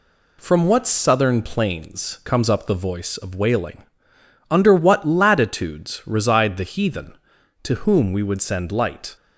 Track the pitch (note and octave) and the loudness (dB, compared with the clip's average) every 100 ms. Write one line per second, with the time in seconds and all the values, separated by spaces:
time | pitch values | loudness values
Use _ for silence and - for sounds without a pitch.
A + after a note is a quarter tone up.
0 | _ _ _ _ - F3 E3+ A#3+ - - | _ _ _ _ 0 2 4 2 2 0
1 | - C3 C3 A#2+ A2 - G#2+ E2 D#2+ - | 0 2 2 2 -2 -2 -2 -4 -10 -12
2 | - - - B2+ A2+ G#2 - F#2+ F#2 F2 | -12 -12 -2 0 2 0 -2 -4 -4 -6
3 | - - F#2+ F#2 G#2+ A#2 E2 - _ _ | -8 -10 -10 -4 0 0 -4 -14 _ _
4 | _ _ _ _ _ E3+ G3+ F#3 E3+ - | _ _ _ _ _ 4 6 6 6 4
5 | D3+ E3+ G3+ F#3 A2 - F2 D2+ F2+ - | 2 2 4 4 0 -2 -8 -8 -12 -12
6 | - G#2+ A2+ A2 G#2+ F#2 F#2+ - G3+ - | -4 -2 2 2 2 -2 -8 -4 -4 -4
7 | - - _ _ _ _ - B2 - F#3+ | -12 -20 _ _ _ _ -6 -2 2 4
8 | G2+ G2 G2+ G2 - F#2+ F2 G#2 A2 - | 2 0 -2 -4 -2 -4 -4 -2 -4 -6
9 | - - _ | -16 -18 _